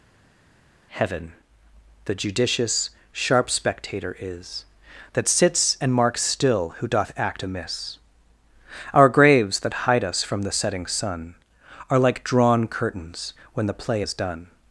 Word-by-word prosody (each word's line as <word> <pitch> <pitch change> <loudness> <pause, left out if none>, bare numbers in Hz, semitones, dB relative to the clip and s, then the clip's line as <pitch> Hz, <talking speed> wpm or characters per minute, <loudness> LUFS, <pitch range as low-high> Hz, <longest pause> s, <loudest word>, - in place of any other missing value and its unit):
Heaven 80 0 -5 0.8
the 105 - -2
judicious 110 +3 0 0.2
sharp - - +1
spectator 95 -2 -3
is, 90 -1 -11 0.5
That - - -2
sits 175 0 +4
and 130 -3 0
marks 120 -1 +2
still 125 - 0
who - - -5
doth - - -1
act - - -4
amiss. 95 -3 -8 1.0
Our 140 -2 +9
graves 125 -7 +6
that - - -5
hide 125 -1 +3
us 90 +1 -1
from 100 -2 -5
the 100 -1 -5
setting 95 -5 -2
sun 85 0 -5 0.5
Are 130 - +3
like 125 -1 +2
drawn 120 -2 +3
curtains 95 -7 -7 0.2
when 105 - -3
the 100 - -3
play 110 -5 -4
is 100 - -3
done. 90 -2 -7
105 Hz, 135 wpm, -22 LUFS, 90-125 Hz, 1.0 s, Our